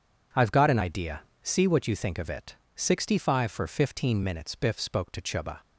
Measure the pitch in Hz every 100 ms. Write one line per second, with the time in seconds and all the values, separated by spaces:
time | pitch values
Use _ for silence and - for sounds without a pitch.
0 | _ _ _ - 117 139 151 117 90 85
1 | 82 76 - _ - - 190 156 - 101
2 | 104 85 82 73 - - _ - - 185
3 | - 208 - 135 117 - 87 - 147 -
4 | 135 107 95 82 - - 120 - - 101
5 | 87 - - 95 80 - _